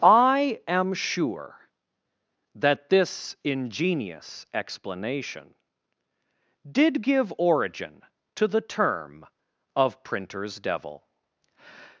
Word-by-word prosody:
I 260 +2 +7
am 185 +2 +1
sure 185 - -3 0.9
that 145 0 +2
this 190 -2 +2
ingenious 135 - -3
explanation 110 +8 -6 1.2
did 295 - +4
give 260 -5 +2
origin 175 0 0 0.3
to 215 - +3
the 220 +2 +1
term 80 - -2 0.5
of 130 -1 +2
"printer's 100 -3 -7
devil." 75 -7 -6
145 Hz, 80 wpm, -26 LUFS, -, 1.2 s, I